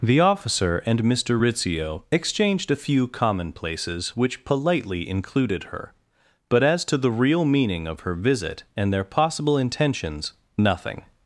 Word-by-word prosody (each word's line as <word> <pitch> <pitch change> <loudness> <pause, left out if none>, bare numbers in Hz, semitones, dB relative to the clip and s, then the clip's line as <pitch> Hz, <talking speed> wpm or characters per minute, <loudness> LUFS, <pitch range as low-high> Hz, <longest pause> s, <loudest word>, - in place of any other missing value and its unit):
The 125 +6 +5
officer 115 - +3
and 115 0 +2
Mister 120 0 +2
Rizzio 90 -10 -1
exchanged 185 +3 +1
a 145 - +3
few 140 -2 +1
commonplaces 85 -5 -3
which 125 +1 -2
politely 135 - -1
included 95 +1 -2
her, - - -11 0.6
but 120 +1 +5
as 170 +4 +4
to 150 - +1
the 130 -1 +2
real 145 +8 +3
meaning 110 - +1
of 80 - -8
her 90 - -4
visit 125 +10 -1
and 100 -1 0
their 95 0 0
possible 150 +4 +1
intentions 125 - -2 0.2
nothing. 100 -4 0
120 Hz, 145 wpm, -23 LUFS, 95-145 Hz, 0.6 s, The